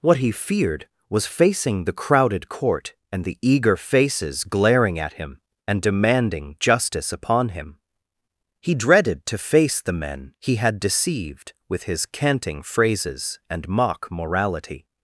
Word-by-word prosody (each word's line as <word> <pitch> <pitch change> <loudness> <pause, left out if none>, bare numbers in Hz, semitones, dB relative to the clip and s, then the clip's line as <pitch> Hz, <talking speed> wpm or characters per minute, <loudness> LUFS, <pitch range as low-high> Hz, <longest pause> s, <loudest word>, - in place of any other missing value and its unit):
What 170 +2 +5
he 125 -3 0
feared 110 - -2 0.2
was 105 +1 0
facing 165 - +2
the - - -2
crowded 130 -9 +2
court, - - -3 0.2
and 95 -3 -5
the 90 -1 -7
eager 130 -1 +4
faces 130 - +1
glaring 105 -2 +3
at 80 0 -5
him, 75 -5 -12 0.3
and 100 -1 0
demanding 100 - +1
justice - - +2
upon 120 +1 0
him." 80 -5 -13 0.8
He - - -1
dreaded - - +4
to - - -3
face 155 -3 +3
the 95 - -4
men 70 -5 -8
he 130 -2 -1
had 110 -2 0
deceived 100 - -1 0.2
with - - -5
his - - -2
canting 135 - -2
phrases 110 - -1
and 80 +2 -7
mock 120 +6 -1
morality. 90 +3 -4
100 Hz, 145 wpm, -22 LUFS, 85-125 Hz, 0.8 s, What